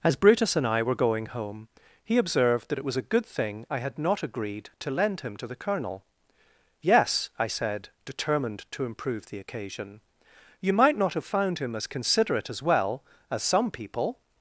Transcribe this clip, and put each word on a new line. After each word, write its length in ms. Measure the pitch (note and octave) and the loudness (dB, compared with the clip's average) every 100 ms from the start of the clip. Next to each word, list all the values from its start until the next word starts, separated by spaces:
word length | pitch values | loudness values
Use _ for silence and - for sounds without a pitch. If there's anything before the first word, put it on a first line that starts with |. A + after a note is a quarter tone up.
As 120 | E3 | 2
Brutus 400 | C3 G3+ A3+ A3 | 6 6 6 2
and 100 | D#3+ | 2
I 160 | B2 A2+ | 2 2
were 140 | A2+ | 0
going 340 | A#2 A#2+ A2 A2 | 2 2 2 -4
home, 400 | B2 G#2 G#2+ A2 _ _ _ | -6 -6 -8 -16 _ _ _
he 120 | - A#3+ | 0 0
observed 520 | F#3 D3 B2 A#2+ - | 2 4 4 4 0
that 100 | C#3+ | -4
it 60 | |
was 120 | C#3 B2+ | -2 -4
a 60 | |
good 240 | A2 A#3 A3 | 0 0 0
thing 400 | - G#2+ G#2 A#2 | -4 -4 -4 -6
I 100 | C3+ | -6
had 200 | B2+ A2+ | -6 -2
not 240 | D#3 G3+ | -2 0
agreed 480 | B2+ B2 G#2+ G#2 - _ | -2 -4 -6 -6 -12 _
to 120 | D3 | -6
lend 300 | C3+ G#3+ F#3 | -2 -2 -2
him 160 | A#2+ G#2 | -8 -10
to 100 | A2+ | -12
the 100 | A#2+ | -8
Colonel. 460 | - G3 G#2 F#2+ _ _ _ _ _ _ _ _ | -4 -4 -4 -8 _ _ _ _ _ _ _ _
'Yes,' 500 | D#3+ A3+ C3 - - - | 4 4 4 -2 -6 -4
I 100 | A2+ | -4
said, 400 | - A2+ G#2 G2+ _ | -2 -2 -4 -8 _
determined 600 | - - - D3+ B2 G2+ - | -14 -6 0 0 0 -6 -12
to 120 | - | -6
improve 420 | B2+ A2 C#3 A2 - | -6 -4 -6 -6 -8
the 120 | G2+ | -12
occasion, 600 | - A2+ G2 - G2+ G#2+ _ _ _ - - _ | -10 -10 -8 -8 -10 -12 _ _ _ -20 -20 _
'you 100 | F#3 | 0
might 260 | G3 C4+ G#3 | 6 6 6
not 180 | F#3+ | 0
have 100 | E3 | 0
found 340 | - G3 G3 D#3+ | -2 0 0 -2
him 160 | C3 | -4
as 120 | A2 - | -6 -6
considerate 600 | C3 - - A3 A#2+ - | -6 0 2 2 0 -2
as 120 | G#2+ | -4
well, 420 | D3 C#3+ G2 B2 _ _ _ | 2 2 2 -4 _ _ _
as 120 | A#2 | -4
some 280 | - F#3+ A#3 | 2 2 0
people!' 480 | - G#2 A#2 D#3+ C4 _ _ | -6 -8 -2 -4 -4 _ _